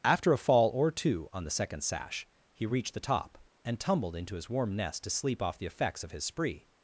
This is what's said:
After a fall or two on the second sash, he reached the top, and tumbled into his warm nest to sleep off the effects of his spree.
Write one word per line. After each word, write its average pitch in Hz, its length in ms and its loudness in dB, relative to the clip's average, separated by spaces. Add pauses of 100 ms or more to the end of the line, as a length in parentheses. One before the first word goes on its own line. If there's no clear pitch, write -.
After 156 300 6
a 127 40 6
fall 117 340 6
or 135 180 2
two 110 420 0
on 92 120 -6
the 76 80 -6
second 80 320 -4
sash, - 440 -6 (240)
he - 140 -4
reached 120 300 -2
the - 120 -8
top, - 300 -2 (260)
and 117 160 -4
tumbled 113 360 0
into 87 180 -6
his 85 160 -8
warm 113 260 -2
nest 98 280 -4
to - 80 -6
sleep - 320 -2
off 87 160 -2
the 87 80 -6
effects - 360 -4
of - 100 -10
his 78 120 -8
spree. 120 460 -6 (140)